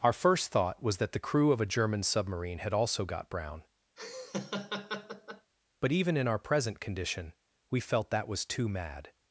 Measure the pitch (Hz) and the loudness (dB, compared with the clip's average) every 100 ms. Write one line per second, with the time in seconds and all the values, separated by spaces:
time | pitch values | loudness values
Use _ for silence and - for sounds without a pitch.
0 | 120 - 180 185 - 117 90 - 113 101 | 4 6 4 4 2 2 2 0 0 2
1 | 107 104 - 147 147 123 104 - 110 104 | 0 -2 2 4 6 4 2 2 2 2
2 | 95 110 98 90 87 85 110 104 113 - | 2 0 0 -4 -4 -4 -2 0 0 0
3 | 95 85 - 90 76 76 - _ _ - | -2 -4 -6 -6 -6 -10 -14 _ _ -14
4 | - - - - - 202 - 202 - 208 | -12 -12 -8 -8 -6 -8 -6 -10 -8 -10
5 | - 220 - 208 _ _ _ _ 131 170 | -10 -18 -16 -20 _ _ _ _ 0 2
6 | 175 151 123 110 - 147 110 95 - 92 | 2 2 2 0 0 0 0 -6 -6 -4
7 | 87 - 80 - _ _ _ 127 - 120 | -4 -6 -8 -16 _ _ _ -4 2 0
8 | 104 107 107 101 - - 113 98 82 71 | 2 -2 -2 -6 -4 -2 -2 -2 -6 -10
9 | 69 _ _ | -14 _ _